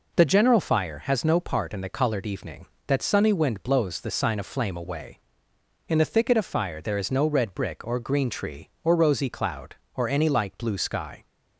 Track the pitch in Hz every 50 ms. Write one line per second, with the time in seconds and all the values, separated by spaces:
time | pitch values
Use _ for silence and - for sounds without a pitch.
0 | _ _ _ - 170 135 180 202 220 254 247 208 - - 123 101 92 82 76 71
1 | - - 135 127 - 156 160 175 - - - 117 87 - - 98 95 90 - -
2 | 131 117 110 98 95 107 98 95 - 85 69 - - _ _ _ _ - 139 127
3 | - - - 202 208 220 208 165 156 135 110 98 _ 123 139 131 107 92 - -
4 | - 110 - - - 117 110 104 98 - - 135 117 101 87 87 85 87 87 78
5 | 69 - - _ _ _ _ _ _ _ _ _ _ _ _ _ _ - 165 156
6 | 156 - - 220 233 - 240 226 190 - - 127 101 90 80 78 82 110 104 101
7 | 98 - 127 131 147 156 147 139 120 95 - - 127 87 80 _ - 117 120 123
8 | 117 - 135 143 135 120 - - - 82 71 71 82 _ _ _ _ 160 175 165
9 | 165 151 143 - 143 123 - - 107 92 73 69 67 - - _ _ _ _ -
10 | 123 113 131 143 156 156 143 117 104 98 _ - 117 117 101 92 - - - 92
11 | 82 76 - - _ _ _ _ _ _ _